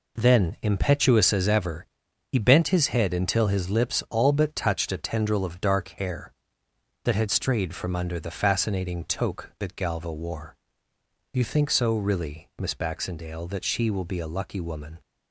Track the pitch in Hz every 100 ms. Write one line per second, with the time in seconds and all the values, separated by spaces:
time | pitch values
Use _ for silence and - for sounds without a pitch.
0 | _ - 120 123 87 - 107 98 - 143
1 | - 117 - 101 95 107 87 78 - _
2 | _ _ _ 127 104 147 160 185 - 123
3 | 98 90 90 113 104 98 87 107 123 -
4 | - 110 135 143 151 - 110 95 - 90
5 | - 113 107 104 92 87 101 98 - -
6 | 95 82 - _ _ _ _ _ _ _
7 | - 104 107 - - 120 87 - 92 90
8 | 90 87 85 - 101 95 - 98 92 87
9 | - - 113 90 - _ 92 - 87 82
10 | 85 78 85 80 80 _ _ _ _ _
11 | _ _ _ 127 120 151 147 - 117 113
12 | 101 95 78 78 - - 92 - 82 -
13 | - 82 80 80 87 95 - - 117 98
14 | 87 90 80 92 95 98 85 78 76 82
15 | _ _ _